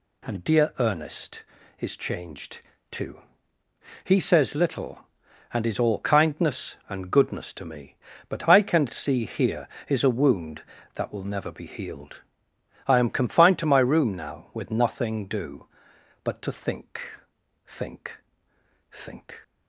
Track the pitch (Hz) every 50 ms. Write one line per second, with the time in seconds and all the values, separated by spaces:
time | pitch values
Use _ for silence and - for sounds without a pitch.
0 | _ _ _ _ - - 107 92 90 - 156 156 151 151 - - 123 110 98 80
1 | 76 69 - - - - - - - _ - _ - - _ _ - - - -
2 | - - 113 87 90 85 76 - - - - - _ _ _ _ _ _ - -
3 | 95 71 - - - _ _ _ _ _ _ _ _ _ _ _ _ - - -
4 | _ - 190 196 - - 180 160 135 - - 147 170 160 - - 82 64 - -
5 | - _ _ _ _ _ _ _ _ _ - 120 107 117 104 - 120 117 107 -
6 | - - 151 151 160 160 143 - 175 151 131 - - - - _ _ - 101 95
7 | 92 90 92 139 135 - 101 82 - - - - 95 80 78 76 69 - _ _
8 | _ - - - - _ 110 101 - - 175 208 202 - - 165 147 - - -
9 | - 147 135 123 113 95 - - 135 110 82 76 69 - - - - - 143 131
10 | - 135 117 120 143 143 113 87 82 78 78 - - - - - - _ _ -
11 | 101 - - 101 95 101 101 98 92 92 78 - 90 82 - - 98 90 80 71
12 | 71 - - - _ _ _ _ _ _ _ _ _ _ _ _ _ - 131 123
13 | 123 113 - - 127 117 - - 165 185 190 - 156 156 143 135 127 123 147 165
14 | 147 110 95 87 78 73 76 82 - _ _ 113 101 - 110 113 120 117 - -
15 | 127 110 110 110 101 90 - 104 85 71 69 - - _ _ _ _ _ _ _
16 | _ _ _ _ _ 120 113 _ - 147 127 - - - 98 - - _ _ -
17 | - - - - _ _ _ _ _ _ _ _ _ _ - - - - - -
18 | _ - - - _ _ _ _ _ _ _ _ _ _ _ _ _ _ - -
19 | - - - - _ - - - - _ _ _ _